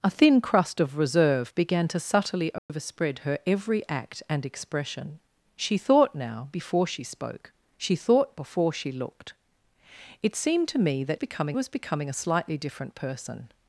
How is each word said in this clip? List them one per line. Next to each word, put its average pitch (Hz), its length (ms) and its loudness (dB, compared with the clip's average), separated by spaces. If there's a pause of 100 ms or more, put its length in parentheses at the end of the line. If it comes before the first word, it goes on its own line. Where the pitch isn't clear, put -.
A 196 60 4
thin 285 320 8
crust - 380 2
of 143 180 0
reserve 143 560 2
began 175 360 0
to 175 100 -2
subtly 180 560 0
overspread 151 640 -6
her 143 260 -2
every 202 420 0
act - 400 -8
and 139 200 -2
expression. 143 720 -8 (360)
She - 220 -2
thought 277 380 4
now 120 360 -8
before 175 360 0
she - 160 -8
spoke; - 480 -12 (260)
she - 180 0
thought - 400 4
before 165 380 -2
she - 180 -8
looked. - 440 -12 (880)
It 214 120 0
seemed 339 340 2
to 285 100 -2
me 139 240 2
that 151 180 -4
becoming 147 420 -4
was - 160 -2
becoming 147 420 -6
a 131 120 -6
slightly 165 360 -2
different 135 380 -8
person. 123 560 -10 (180)